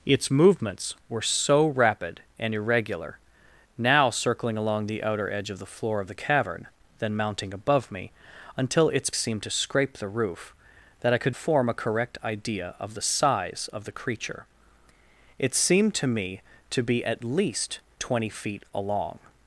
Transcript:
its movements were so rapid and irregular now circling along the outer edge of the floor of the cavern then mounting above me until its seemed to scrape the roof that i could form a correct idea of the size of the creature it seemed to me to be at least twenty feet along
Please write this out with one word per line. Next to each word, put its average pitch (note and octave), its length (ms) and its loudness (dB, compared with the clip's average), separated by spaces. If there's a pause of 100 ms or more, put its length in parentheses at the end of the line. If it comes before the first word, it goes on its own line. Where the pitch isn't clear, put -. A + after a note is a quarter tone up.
its C#3 260 2
movements C#3 640 4 (140)
were A2+ 120 -4
so D3 460 4
rapid A#2 540 2 (180)
and A2 160 -2
irregular G#2+ 640 -2 (580)
now B2+ 320 6
circling A2+ 480 0
along G#2+ 300 0
the G#2+ 160 -4
outer G#2 280 0
edge G2+ 200 -4
of F#2 80 -8
the F#2+ 60 -10
floor G#2+ 360 -4
of F#2+ 60 -8
the G#2+ 80 -12
cavern G2+ 500 0 (340)
then G#2+ 160 -2
mounting G#2+ 380 -4
above B2 380 0
me F#2+ 200 -10 (460)
until D#3 320 4
its - 260 0
seemed A2 260 -2
to G#2+ 100 -10
scrape - 460 0
the G2+ 120 -6
roof G2+ 460 -4 (460)
that A#2+ 140 4
i A#2 40 2
could B2+ 160 0
form C3+ 340 2
a A2+ 40 -2
correct A#2 500 -2
idea G#2 560 -4
of G#2+ 160 -8
the G2+ 60 -8
size - 720 0
of G#2 120 -10
the G#2+ 80 -10
creature - 540 -8 (920)
it C3+ 160 0
seemed G3+ 420 4
to C#3 120 0
me G2 340 -2 (300)
to C3 100 0
be A#2+ 240 0
at A2+ 180 -2
least C#3 560 -2 (200)
twenty A2+ 300 0
feet - 440 -8
along G2 460 -4 (260)